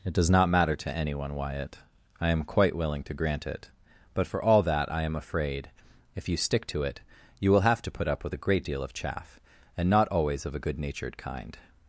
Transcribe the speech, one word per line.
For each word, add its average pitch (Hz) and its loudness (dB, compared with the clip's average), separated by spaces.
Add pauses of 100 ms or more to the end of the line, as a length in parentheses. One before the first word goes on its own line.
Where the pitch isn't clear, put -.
"It 87 -4
does 85 4
not 92 6
matter 85 4
to 73 -8
anyone, 71 -4
Wyatt. 69 -6 (400)
I 85 0
am 80 2
quite 95 2
willing 76 -2
to - -10
grant 76 -2
it, - -8 (440)
but 92 0
for - -4
all 110 6
that, 76 0
I 80 -2
am 80 -2
afraid, 71 -4 (460)
if - -8
you 87 0
stick - 0
to 76 -4
it, 69 -6 (380)
you 98 4
will 98 8
have 117 2
to - -6
put - -4
up 73 -2
with - -6
a 92 -8
great 95 0
deal 69 -4
of 67 -10
chaff, - -8 (380)
and 87 2
not 107 6
always 73 0
of 71 -6
a 73 -4
good 69 -4
natured 69 -6
kind." 65 -10 (320)